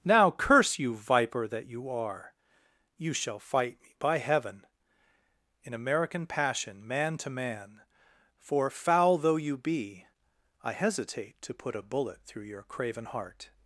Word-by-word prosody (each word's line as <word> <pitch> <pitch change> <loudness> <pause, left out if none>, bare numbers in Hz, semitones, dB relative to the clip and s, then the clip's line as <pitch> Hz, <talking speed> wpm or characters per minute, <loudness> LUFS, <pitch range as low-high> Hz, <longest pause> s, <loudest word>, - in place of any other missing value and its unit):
"Now, 200 -1 +8
curse 275 - +6
you, 125 -5 -2
viper 115 +1 +2
that 110 - -7
you 125 +2 -10
are, 115 -6 -6 0.6
you 160 -1 -4
shall 105 -5 -3
fight 125 -1 -1
me, - - -28
by 155 +3 +2
heaven! 145 -9 -1 1.0
in 120 - -13
American 155 +8 -1
passion, 110 -10 -2
man 150 +6 -1
to 145 - -7
man, 110 -5 -7 0.6
for, 140 -1 0
foul 175 +3 +5
though 160 0 +3
you 150 -3 -3
be, 105 - -4 0.6
I - - -3
hesitate - - -3
to - - -9
put - - -8
a 105 - -6
bullet 130 +8 -5
through 110 - -13
your 105 -1 -13
craven 115 -1 -6
heart." - - -10
130 Hz, 150 wpm, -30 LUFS, 110-155 Hz, 1.0 s, Now